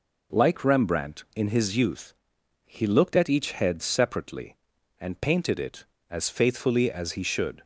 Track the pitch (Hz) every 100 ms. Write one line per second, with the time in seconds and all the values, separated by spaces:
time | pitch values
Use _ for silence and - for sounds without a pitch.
0 | _ _ _ 104 139 175 135 135 98 85
1 | 71 - - 110 104 120 104 107 113 69
2 | - _ _ _ _ _ _ - 107 110
3 | 180 185 170 143 - - 95 82 - -
4 | 123 - - 65 57 _ _ _ _ _
5 | 90 90 - 175 170 90 67 - - _
6 | _ 85 - - 123 120 135 120 123 90
7 | 85 - 90 - 80 -